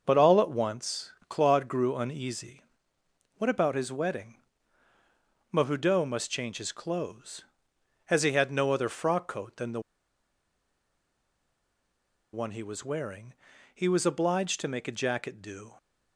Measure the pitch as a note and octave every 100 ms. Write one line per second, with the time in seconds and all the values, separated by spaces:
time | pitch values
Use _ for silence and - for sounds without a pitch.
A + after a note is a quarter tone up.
0 | - C#3 D#3 F#3+ G#3 A#2 A2 A#2+ - -
1 | - - _ - D3 C#3+ B2+ C3 B2 C3+
2 | A#2+ D3+ B2+ A2+ A#2+ - _ _ _ _
3 | _ _ _ _ A3+ A#3 D#3 C3+ B2+ C3
4 | E3+ C3+ A2 - _ _ _ _ _ _
5 | _ _ _ _ _ E3 C3+ C#3+ E3 F#3+
6 | C#3+ A#2+ - - A#2+ G#2 G#2+ - E3 F3
7 | A#2 A2 - - - _ _ _ _ _
8 | - E3 D3+ C#3 C#3 C#3 C#3 C3+ A#2+ -
9 | D#3+ F3 F3 A2 G2 - A#2+ A#2 - _
10 | _ _ _ _ _ _ _ _ _ _
11 | _ _ _ _ _ _ _ _ _ _
12 | _ _ _ A2 A2+ G#2+ G#2 G#2 C3 D3+
13 | B2 F#2+ A#2 - - - - - F3+ F3+
14 | F3 C#3+ E3+ F#3 F#3 - D3+ B2 - A2+
15 | B2+ A#2+ - A2 G#2 G2 A2 - _ _
16 | _